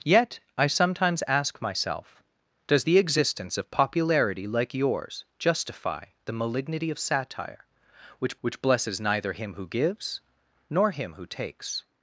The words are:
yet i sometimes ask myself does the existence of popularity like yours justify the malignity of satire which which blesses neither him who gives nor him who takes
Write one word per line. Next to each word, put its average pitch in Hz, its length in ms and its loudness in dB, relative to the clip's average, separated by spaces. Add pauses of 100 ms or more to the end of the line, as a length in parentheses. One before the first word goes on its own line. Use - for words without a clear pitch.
yet 214 360 4 (180)
i 139 100 4
sometimes 180 600 2
ask 135 340 -2
myself 92 600 -6 (440)
does 143 160 4
the 165 140 6
existence 151 600 0
of 101 140 -6
popularity 135 760 2
like 117 260 -2
yours 127 520 -2 (120)
justify 87 680 -2 (200)
the 113 80 -4
malignity 135 560 -4
of 151 100 -6
satire - 680 -4 (540)
which - 220 -4
which - 220 -4
blesses 117 380 2
neither 104 340 0
him 104 200 -8
who 92 140 -8
gives 151 540 -2 (480)
nor 190 220 2
him 117 220 -6
who 87 120 -10
takes - 580 -10 (180)